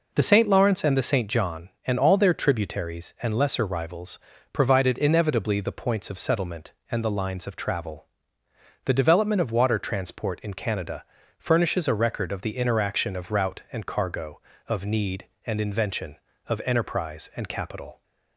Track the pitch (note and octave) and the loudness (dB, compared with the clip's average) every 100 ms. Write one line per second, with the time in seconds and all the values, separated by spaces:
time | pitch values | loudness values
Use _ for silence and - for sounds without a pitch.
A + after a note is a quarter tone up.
0 | _ - - G#3 G#3+ F#3+ G3 F#3+ D3+ C3+ | _ 2 6 6 6 4 6 4 2 2
1 | - C3+ G#2+ A#2 F#2 E2 F2 _ - B2 | 2 2 2 0 0 -4 -12 _ -4 2
2 | C#3 F#3+ F#3+ E3 - A#2 G2 G2 E2+ E2+ | 4 4 4 4 2 2 0 -4 -6 -6
3 | - _ A2+ A2 C#3 - G2+ F2 E2 E2+ | -10 _ -2 0 0 0 0 -2 -4 -8
4 | F2 - _ - _ - B2+ C3 B2+ A#2+ | -10 -12 _ -20 _ 0 4 4 4 2
5 | D3 E3 D#3 B2+ G2+ G2+ F#2+ - - A2 | 2 4 2 0 0 0 -2 -4 -4 -2
6 | - G2 - G#2+ F2+ E2 - _ _ A#2 | -4 -2 -2 0 -2 -6 -14 _ _ -2
7 | A2 G2+ F#2+ F#2 - - - F2+ E2 D#2 | 0 0 -2 -4 -6 -6 -4 -4 -6 -12
8 | _ _ _ _ _ _ _ _ - B2 | _ _ _ _ _ _ _ _ -2 2
9 | C3 F3+ G#3 G3+ C3 A2+ B2+ A2 - G#2 | 4 4 4 0 0 2 2 0 -2 -2
10 | F2+ - G2+ F2+ G2+ - - G#2 E2 D2+ | -4 -4 -6 -4 -8 -6 -4 -2 -4 -8
11 | - _ _ _ - E3 E3+ F#3 C#3+ G#2+ | -12 _ _ _ 2 2 4 0 0 0
12 | A#2 - F2 G2 G#2+ A#2+ B2 A2+ G2+ - | 0 -2 -4 -4 -4 -2 0 2 0 -2
13 | A2 F#2 F2+ G#2 F#2+ - - A#2+ - - | -4 -4 -2 0 0 -4 -10 -10 -4 -2
14 | F#2 F2 D#2 D2 _ - - G#2 G2+ G#2+ | -2 -4 -8 -12 _ -20 -6 -4 0 -2
15 | G2+ F#2+ - _ - G#2+ G#2 G2+ G#2+ - | -2 -4 -10 _ -6 -2 -2 0 -2 -2
16 | D#2 D2 _ _ - G#2+ - A#2+ G#2+ G2 | -6 -12 _ _ -6 -4 0 0 0 -4
17 | E2 D#2 - - G#2+ - F2 - C#2+ - | -4 -8 -8 -8 -6 -6 -6 -8 -12 -16
18 | _ _ _ | _ _ _